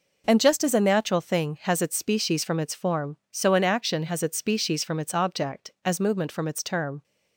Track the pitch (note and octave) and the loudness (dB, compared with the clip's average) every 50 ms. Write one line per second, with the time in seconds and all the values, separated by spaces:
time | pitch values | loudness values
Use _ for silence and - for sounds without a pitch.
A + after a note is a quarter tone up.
0 | _ _ _ _ _ A3 A3+ A3 - C#4 D4+ - - C#4+ B3+ A3 G3+ G3 G3 G#3+ | _ _ _ _ _ 4 4 6 6 4 4 4 0 2 2 4 4 4 4 2
1 | - - G3+ E3+ - - F#3+ E3+ D#3 D3 D3+ - - G3 F3+ E3+ F3 D#3 - - | 2 2 -2 -2 0 0 -2 0 0 -2 -6 -6 -2 -2 0 0 0 -2 -2 -4
2 | - - G#3+ G#3+ - - E3 D3+ - - E3 D#3+ D#3 - - - - F3+ E3+ D#3 | -2 0 0 0 0 0 -2 -2 0 -2 -2 -2 -2 -4 -8 -4 -2 -2 -2 -2
3 | D3 C#3+ D3 _ _ _ - - - G3 F#3+ F#3 F#3 F3+ G3+ A#3+ - - F3+ D#3 | -4 -6 -10 _ _ _ -8 0 2 4 4 4 4 2 0 0 -2 -2 -2 -2
4 | D#3+ E3+ F3 E3 E3+ D#3 - - - G#3+ G#3+ G#3+ - - D#3+ D3+ - - D#3+ D#3+ | -2 -4 -2 -2 -2 -2 -2 -2 -2 -2 0 0 0 -2 -2 -2 -2 -4 -4 -4
5 | D#3 - - E3+ F#3 F#3 _ - D3+ C#3 C3+ - _ - _ _ _ F#3 F3 E3+ | -4 -4 -2 -2 -2 -2 _ -4 -6 -6 -6 -12 _ -20 _ _ _ -2 0 0
6 | G3 G3+ A3 F#3+ D#3+ D3+ - - D#3+ D#3 D3+ - - - G3 F3 D#3 C#3+ C#3 C#3+ | 0 0 0 0 -2 -4 -4 -4 -6 -4 -4 -6 -6 -4 -4 -4 -4 -4 -6 -10
7 | _ _ _ _ _ _ _ | _ _ _ _ _ _ _